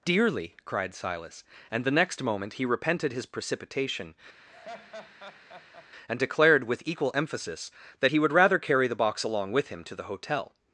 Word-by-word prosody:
"Dearly," 180 Hz, -, +1 dB
cried -, -, -4 dB
Silas; -, -, -8 dB, 0.3 s
and 115 Hz, +3 st, -3 dB
the 135 Hz, -, +2 dB
next 165 Hz, -3 st, +3 dB
moment 105 Hz, -3 st, -3 dB
he 130 Hz, -, -3 dB
repented 150 Hz, +4 st, 0 dB
his 125 Hz, -2 st, -7 dB
precipitation, 125 Hz, -12 st, -5 dB, 1.9 s
and 115 Hz, +2 st, -4 dB
declared, 135 Hz, 0 st, +6 dB
with 120 Hz, 0 st, -3 dB
equal 160 Hz, -5 st, -2 dB
emphasis, 145 Hz, +1 st, -4 dB, 0.3 s
that 135 Hz, -, +5 dB
he 155 Hz, -, +2 dB
would 155 Hz, -1 st, +3 dB
rather 185 Hz, +2 st, +7 dB
carry 130 Hz, -6 st, +3 dB
the 120 Hz, -, -5 dB
box 105 Hz, -, 0 dB
along 100 Hz, -3 st, -3 dB
with 140 Hz, -, +1 dB
him 85 Hz, -1 st, -13 dB
to -, -, -13 dB
the -, -, -11 dB
hotel. -, -, -5 dB
130 Hz, 160 wpm, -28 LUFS, 115-160 Hz, 1.9 s, rather